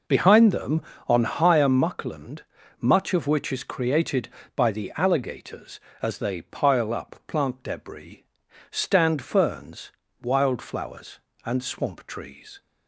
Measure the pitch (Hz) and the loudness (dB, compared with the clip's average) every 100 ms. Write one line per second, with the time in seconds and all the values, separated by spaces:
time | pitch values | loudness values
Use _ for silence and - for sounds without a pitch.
0 | _ 139 185 214 226 110 85 156 - - | _ 4 6 8 6 4 -2 -4 -4 -14
1 | - 120 113 - 175 160 139 131 165 - | 2 2 2 2 4 4 4 2 0 -4
2 | 127 80 90 156 - _ - _ 117 185 | -10 -10 -12 -14 -16 _ -20 _ 2 2
3 | - 175 135 151 - 131 - - 123 147 | 2 -2 0 -2 -2 -8 -8 -4 0 0
4 | - 131 - - - - 120 104 101 - | 0 -4 -4 -18 -10 0 0 0 -8 -2
5 | 190 160 98 - - - - - - - | 0 0 -2 -12 -14 -16 -16 -20 -20 -6
6 | 113 - 110 90 - - 143 131 110 107 | -6 -2 -4 -4 -10 0 2 2 0 -4
7 | - - - 160 139 127 - 82 - 78 | -8 -20 -6 -2 -2 -4 -8 -8 -10 -14
8 | 80 - _ _ _ - - - - 185 | -16 -20 _ _ _ -20 -12 -8 2 4
9 | 160 156 - 202 147 73 71 - - _ | 4 0 0 2 2 -2 -14 -18 -18 _
10 | _ _ 120 135 139 123 - 107 65 69 | _ _ -2 0 0 -2 -6 -6 -6 -12
11 | - - _ _ - 127 - - 117 87 | -18 -20 _ _ -4 -4 -4 -6 -6 -6
12 | - - 67 69 - - _ _ | -12 -12 -12 -16 -20 -20 _ _